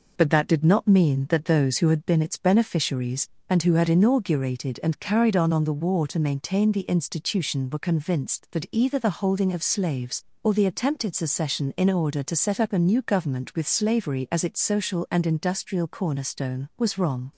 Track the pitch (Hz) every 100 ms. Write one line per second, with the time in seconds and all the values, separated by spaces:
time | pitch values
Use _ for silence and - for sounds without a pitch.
0 | _ - 151 151 151 156 156 208 - 196
1 | 160 135 139 160 156 156 135 - 160 156
2 | - 165 156 - 180 202 226 160 - 131
3 | 123 127 - - - 180 170 165 170 170
4 | 214 262 196 147 131 127 135 123 160 151
5 | - 214 233 185 165 160 156 147 175 185
6 | 151 165 151 139 - 190 214 202 180 175
7 | - 160 - 202 156 139 131 147 - 165
8 | 151 165 131 - _ 165 - 220 254 277
9 | 220 165 196 190 190 175 - - 180 135
10 | 123 - - - 220 208 196 - 262 302
11 | 202 - 160 - 151 - 139 - 185 185
12 | 156 143 135 165 - 202 220 180 170 233
13 | - 196 156 127 127 160 156 - 214 233
14 | 160 135 131 165 170 - - 208 - 175
15 | - 175 165 160 180 190 - 185 170 -
16 | 175 139 135 - 131 127 139 _ 233 -
17 | 175 127 131